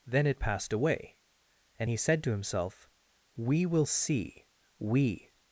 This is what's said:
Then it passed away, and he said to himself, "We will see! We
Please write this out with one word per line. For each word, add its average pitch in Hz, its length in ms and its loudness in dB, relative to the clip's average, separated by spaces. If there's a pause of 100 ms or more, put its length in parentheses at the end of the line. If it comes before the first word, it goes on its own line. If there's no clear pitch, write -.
Then 135 200 2
it 143 140 0
passed 104 340 -2
away, 127 460 -2 (580)
and 113 120 -2
he 117 80 0
said 156 260 0
to 123 100 -2
himself, 98 560 -4 (460)
"We 139 320 0
will 165 200 2
see! - 600 -2 (320)
We 113 540 0 (200)